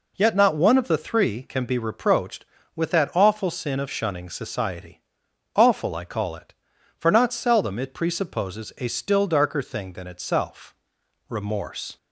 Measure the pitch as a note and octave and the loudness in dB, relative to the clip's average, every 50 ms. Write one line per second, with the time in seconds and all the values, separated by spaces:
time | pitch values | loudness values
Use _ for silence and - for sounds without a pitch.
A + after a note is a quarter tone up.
0 | _ _ _ - F#3+ A3+ F3+ G3 G3+ F#3+ D3+ D3+ D#3+ G#3+ B3+ C4 - - E3+ C#3+ | _ _ _ 2 2 2 4 4 4 4 4 4 4 6 6 4 4 2 0 0
1 | - - - A3+ G3 B2 G2+ A#2 C3+ _ - C3 B2 A2+ B2+ A#2+ A2+ A2 G#2+ - | 0 -2 0 2 2 2 0 -4 -8 _ -4 -4 -2 0 -2 -2 -2 -4 -6 -2
2 | - G#3+ F#3 A#2 F2+ F2+ - - - _ _ _ _ _ _ - D#3+ D#3 - E3 | 2 2 2 2 2 -4 -12 -18 -20 _ _ _ _ _ _ -4 -2 0 2 0
3 | D3 - - E3+ G3+ G#3+ G#3 - G3+ F3+ - - - C#3+ C3+ C3 C#3+ C#3 - - | 0 2 2 4 4 4 4 2 -4 -4 -4 -4 -4 -4 -2 -2 -4 -6 -6 -4
4 | A#2 G#2 F#2 F2 F2 F2 - - A#2 - - - A2+ G2 F2+ F2 E2 E2+ - _ | -4 -4 -4 -4 -10 -10 -8 -10 -10 -6 -4 -2 -2 -2 -4 -6 -12 -16 -20 _
5 | _ _ _ _ _ _ _ _ _ _ _ - A#3 B3 A3 - - G2+ E2 E2+ | _ _ _ _ _ _ _ _ _ _ _ 6 6 6 4 2 -4 -4 -4 -6
6 | F2 - - A#2 G#2 F2 D#2+ D#2+ - _ _ _ _ _ _ _ _ _ _ _ | -8 -6 -4 -2 -2 -2 -4 -10 -14 _ _ _ _ _ _ _ _ _ _ _
7 | - E3 F#3 A3+ B3 A#3+ - - - A#3+ A#3+ A3 C#3 G2+ F#2+ A2 C3 C3+ _ - | 2 4 4 4 4 2 -2 -4 0 2 2 2 2 0 -4 -4 -6 -8 _ -4
8 | E3 F3 - - F#3+ - - A#2 G2+ F#2 F2+ G#2+ G#2+ - - - C3 A#2+ - - | -4 -4 -2 -4 -6 -4 -4 -4 -4 -4 -6 -10 -12 -14 -8 -6 -6 -4 -4 -6
9 | - - G3+ G3+ G3+ F3+ E3 D3 D3 C#3+ - D3+ C3 - - A2 F#2+ F#2 E2+ F#2+ | -2 0 0 0 2 2 2 2 2 2 0 -6 -4 -4 -6 -8 -8 -8 -10 -10
10 | F2+ F2+ F2+ - - - F3 D3 G2 - - - - - _ _ _ _ _ _ | -12 -12 -12 -12 -6 -2 0 0 0 -2 -8 -20 -20 -20 _ _ _ _ _ _
11 | _ _ _ _ _ _ B2 G#2+ G2 G#2 G#2+ G2+ E2+ D2+ - - - - - _ | _ _ _ _ _ _ -6 -4 -2 -2 -2 -2 -4 -6 -8 -12 -12 -12 -14 _
12 | _ _ | _ _